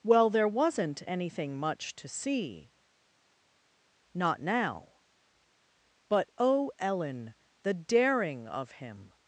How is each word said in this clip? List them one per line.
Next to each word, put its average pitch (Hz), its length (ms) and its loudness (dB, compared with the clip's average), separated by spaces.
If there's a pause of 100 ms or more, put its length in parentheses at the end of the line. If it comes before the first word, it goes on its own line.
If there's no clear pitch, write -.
"Well, 226 280 8
there 214 160 4
wasn't 208 580 0
anything 170 520 -4
much 151 380 -4
to - 120 -16
see, 165 640 -6 (1400)
not 175 280 0
now. 170 600 -4 (1080)
But, 202 280 2
oh, 269 400 2
Ellen, 143 580 -4 (280)
the 202 100 0
daring 190 760 0
of 123 340 -8
him! 101 300 -14 (140)